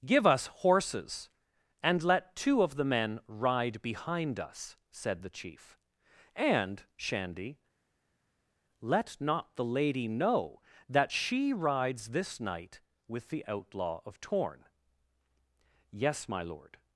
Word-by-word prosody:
"Give 285 +4 +6
us 130 - +7
horses, 185 0 +2 0.5
and 175 +2 +5
let 185 +1 +3
two 275 -4 +4
of 145 -7 0
the 145 0 0
men 115 -4 +1
ride 120 0 0
behind 140 +2 -3
us," - - -9
said - - -5
the - - -12
chief. - - -13 0.6
"And, 95 +1 +2
Shandy, 95 - -4 1.2
let - - 0
not 150 +3 -1
the 125 - -1
lady 130 +1 +1
know 110 +1 0 0.3
that 140 +1 +4
she 270 +2 +2
rides 130 - 0
this 170 -2 -3
night 90 -4 -7 0.3
with 120 +1 -8
the 155 - -5
Outlaw 95 -5 -5
of - - -15
Torn." - - -3 1.2
"Yes, 140 +8 -1
My 95 - -3
Lord." 85 0 -12
130 Hz, 125 wpm, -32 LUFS, 110-165 Hz, 1.2 s, us